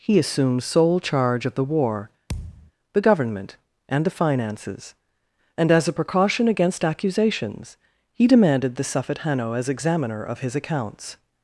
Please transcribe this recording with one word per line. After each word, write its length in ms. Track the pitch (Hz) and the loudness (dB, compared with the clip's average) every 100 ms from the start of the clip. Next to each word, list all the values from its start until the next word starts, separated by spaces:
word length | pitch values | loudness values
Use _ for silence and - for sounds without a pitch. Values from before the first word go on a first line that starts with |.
He 140 | - 202 | 4 2
assumed 460 | 147 - 131 123 | 2 0 0 0
sole 360 | - 165 165 180 | 0 2 2 2
charge 460 | - 143 123 123 | -2 -2 0 -2
of 80 | 123 | -4
the 100 | 131 | -4
war, 460 | 135 156 123 107 107 _ _ - - - - _ _ | -2 -2 -2 -4 -10 _ _ -10 -10 -18 -20 _ _
the 100 | 208 | 0
government, 540 | 214 185 117 104 101 - _ _ _ | 2 2 0 -4 -10 -18 _ _ _
and 180 | 135 156 | -2 -2
the 60 | |
finances; 800 | - 160 135 110 104 - 98 - _ _ _ _ _ _ - | 0 0 0 -2 -8 -10 -12 -16 _ _ _ _ _ _ -2
and 140 | 160 | 2
as 160 | 165 165 | 4 2
a 100 | 165 | -4
precaution 520 | 151 185 202 - 233 | -2 0 0 2 0
against 360 | 196 175 - | 2 0 0
accusations 960 | 160 160 196 180 220 - 107 - - - _ _ _ | -4 -2 -2 0 0 -2 -8 -10 -16 -20 _ _ _
he 140 | - 233 | 2 6
demanded 500 | 254 185 135 127 127 | 8 8 4 0 -4
the 80 | |
Suffet 360 | 135 139 127 147 | -4 -4 -4 -4
Hanno 300 | 160 131 113 | -2 -2 -2
as 160 | 117 127 | -4 -4
examiner 520 | 131 156 170 120 107 | -4 -2 -2 -2 -6
of 180 | - 117 | -8 -6
his 140 | 127 | -6
accounts. 640 | 135 - 156 107 - - - _ _ | -6 -4 -4 -4 -10 -18 -18 _ _